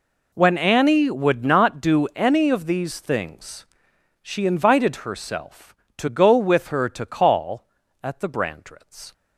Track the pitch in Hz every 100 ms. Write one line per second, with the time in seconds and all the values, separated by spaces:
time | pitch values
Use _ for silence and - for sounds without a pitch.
0 | _ _ _ - 180 175 170 233 285 311
1 | 285 135 139 123 127 165 220 147 165 156
2 | 147 - 226 311 302 240 160 180 175 -
3 | - 127 82 76 - - _ _ _ _
4 | _ _ - - 190 180 202 277 233 131
5 | 117 95 - 87 - - - _ _ -
6 | 147 120 196 240 190 175 - 143 123 -
7 | 113 - 170 95 80 113 _ _ _ _
8 | 131 - 185 123 87 76 - 78 _ -
9 | - _ _